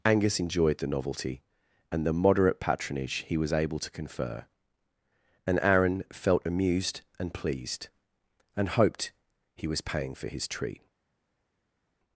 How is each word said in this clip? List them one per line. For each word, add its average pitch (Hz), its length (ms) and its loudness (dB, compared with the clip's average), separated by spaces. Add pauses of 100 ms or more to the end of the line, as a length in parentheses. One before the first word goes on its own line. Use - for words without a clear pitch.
Angus 107 360 4
enjoyed 82 400 2
the 71 80 -4
novelty, 67 540 -4 (500)
and 80 160 0
the 82 60 2
moderate 95 480 4
patronage - 680 -4
he 82 100 -2
was 78 160 0
able 78 260 0
to - 120 -8
confer. 60 540 -8 (1000)
And 92 160 2
Aaron 95 520 4
felt - 340 2
amused 90 540 0 (180)
and 87 140 -4
pleased, 65 560 -6 (680)
and 101 140 0
hoped - 420 2 (460)
he 82 100 -6
was 78 140 -2
paying 67 340 -4
for 62 140 -8
his 64 180 -8
treat. - 340 -8 (1300)